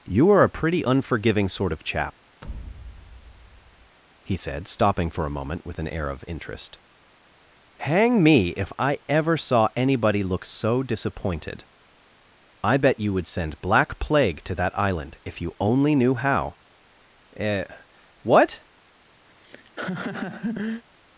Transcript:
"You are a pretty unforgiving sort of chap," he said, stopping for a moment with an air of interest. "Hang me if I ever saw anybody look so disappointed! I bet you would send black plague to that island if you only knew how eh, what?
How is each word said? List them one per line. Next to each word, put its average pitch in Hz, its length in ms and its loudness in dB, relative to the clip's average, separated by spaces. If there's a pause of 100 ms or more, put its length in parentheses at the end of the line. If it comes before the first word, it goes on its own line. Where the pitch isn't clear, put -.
"You 123 260 4
are 185 120 8
a 107 60 6
pretty 165 340 0
unforgiving 113 640 2
sort 92 240 -2
of 80 120 -6
chap," 73 320 -4 (2000)
he 92 140 -2
said, 73 300 -6
stopping 98 420 0
for 82 160 -4
a 71 120 -4
moment 71 280 -6
with 85 140 -10
an 80 80 -6
air 73 240 -6
of 67 140 -10
interest. - 540 -10 (960)
"Hang 214 440 2
me 147 280 6
if - 280 -6
I 135 300 -2
ever 156 300 0
saw 117 360 2
anybody 113 480 2
look 92 220 -2
so 120 400 -2
disappointed! 104 800 -6 (960)
I 110 140 4
bet 135 240 2
you 104 140 0
would 92 140 -2
send 80 340 -4
black 110 380 2
plague 120 440 0
to 92 120 -6
that 87 220 -2
island 90 460 -2
if - 160 -14
you 85 220 -6
only 135 340 2
knew 127 200 4
how 120 400 -2 (840)
eh, 104 280 -2 (580)
what? 185 400 4 (2500)